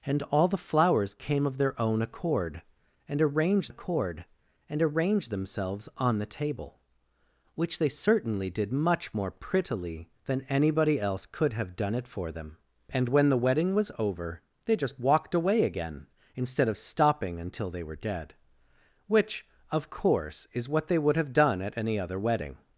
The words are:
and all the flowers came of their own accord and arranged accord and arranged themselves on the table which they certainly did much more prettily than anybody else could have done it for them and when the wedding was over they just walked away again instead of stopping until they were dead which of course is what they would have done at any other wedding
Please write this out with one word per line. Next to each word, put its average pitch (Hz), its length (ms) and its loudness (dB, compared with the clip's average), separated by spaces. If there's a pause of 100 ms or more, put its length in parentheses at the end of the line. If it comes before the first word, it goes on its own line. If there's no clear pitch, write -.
and 143 200 0
all 156 240 4
the 175 100 0
flowers 151 560 2
came 143 320 -2
of 135 120 -2
their 135 220 0
own 110 220 2
accord 107 600 -4 (460)
and 143 140 -2
arranged 160 520 2
accord 92 580 -4 (440)
and 151 140 -2
arranged 165 500 0
themselves 98 680 -4
on 120 220 2
the 104 80 -2
table - 520 -8 (760)
which 165 240 -4
they 151 100 2
certainly 113 600 2
did 101 220 -2
much 165 420 0
more 98 180 -2
prettily 87 760 -4 (160)
than 135 240 -2
anybody 151 520 2
else 98 260 -2
could 139 280 0
have 95 200 -4
done 104 200 -2
it 123 120 -4
for 85 240 -6
them 78 280 -12 (320)
and 127 180 0
when 143 200 6
the 135 80 4
wedding 139 380 2
was 208 240 0
over 85 420 -2 (260)
they 226 100 4
just 131 240 -4
walked 147 340 2
away 185 280 2
again 82 440 -4 (300)
instead 127 320 0
of 104 80 0
stopping 110 640 0
until 90 300 -6
they 87 120 -6
were 78 140 -8
dead 87 380 -6 (720)
which 214 360 2 (260)
of 156 200 -2
course 90 640 0
is 120 160 -4
what 156 180 0
they 170 120 2
would 147 180 4
have 147 160 -2
done 123 280 4
at 101 160 -4
any 110 220 0
other 92 220 -4
wedding 101 380 -2 (200)